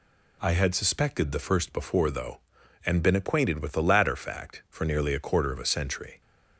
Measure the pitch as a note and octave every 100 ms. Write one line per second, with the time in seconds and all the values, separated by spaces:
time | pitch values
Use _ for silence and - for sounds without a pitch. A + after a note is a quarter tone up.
0 | _ _ _ _ F#2+ F2 F#2+ - G2+ -
1 | D3 - C#2+ C#2+ - F#2 - - - F#2
2 | D2+ C2 B1 - _ _ - _ - F2+
3 | F2 F#2+ - D#3 A#2+ D#2 D2 - E2 G2+
4 | E2 - - - - - _ - D#2+ D2+
5 | D2 C#2 - F2 C#2+ B1+ - - C2+ -
6 | - - _ _ _